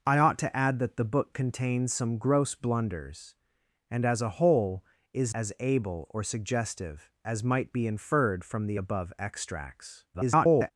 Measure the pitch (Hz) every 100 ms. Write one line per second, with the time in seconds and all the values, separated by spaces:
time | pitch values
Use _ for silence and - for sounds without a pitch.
0 | - 143 151 - 147 131 135 127 123 -
1 | 113 139 - - 127 - 127 123 127 -
2 | 117 117 123 143 139 - 123 117 113 85
3 | 69 78 - _ _ _ _ _ _ 120
4 | 120 117 117 - 175 143 98 95 _ _
5 | _ 131 123 113 107 - 127 135 101 85
6 | - 110 101 117 104 123 113 - 87 76
7 | _ _ 107 113 123 127 - 123 113 107
8 | - 151 120 92 - 110 104 101 95 101
9 | 90 - 101 - - 85 67 - - -
10 | _ - 127 156 165 156 -